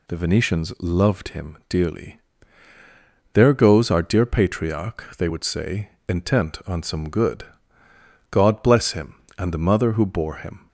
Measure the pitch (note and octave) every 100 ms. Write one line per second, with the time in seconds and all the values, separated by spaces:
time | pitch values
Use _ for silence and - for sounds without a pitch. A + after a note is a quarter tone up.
0 | - F2 E2+ G#2 - E2 E2 - E2+ E2+
1 | G2+ F#2+ - D#2 D2 D#2 _ F2+ E2+ G1+
2 | - - _ _ _ _ _ - - _
3 | _ _ _ G#2 B2+ C3+ G#2+ G#2 A#2 E2+
4 | E2 G#2+ A#2+ - F#2+ - D#2+ D2+ G2 -
5 | - - E2+ D#2+ - D#2+ D#2 G2 G2+ _
6 | - F2+ - C3 D#2+ - - F2 - D#2+
7 | D#2 G#2 G#2+ A#1 - _ _ _ _ _
8 | _ _ _ - G2+ G#2+ A#2+ A#2+ - F2+
9 | C#2 - _ - F2+ E2 E2+ G#2+ A#2+ G#2+
10 | G2+ F2 D#2 D#2 - - _